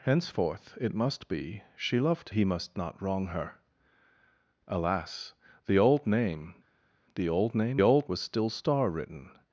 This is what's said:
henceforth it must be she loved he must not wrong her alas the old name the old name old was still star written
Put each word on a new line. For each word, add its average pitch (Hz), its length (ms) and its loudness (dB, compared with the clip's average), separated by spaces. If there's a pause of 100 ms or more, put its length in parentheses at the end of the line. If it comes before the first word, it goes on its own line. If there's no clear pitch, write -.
henceforth 110 760 0
it 101 140 -2
must 120 320 -2
be 85 340 -6 (140)
she - 240 -2
loved 156 320 -2
he 107 120 2
must 90 320 -2
not 85 260 -8
wrong 95 260 -2
her 82 320 -6 (1080)
alas 87 680 -4 (320)
the 98 120 4
old 135 280 4
name 92 500 0 (600)
the 87 140 -2
old 98 260 0
name 113 260 0
old 131 280 6
was - 140 -4
still 113 280 -2
star 139 420 0
written 73 480 -8 (140)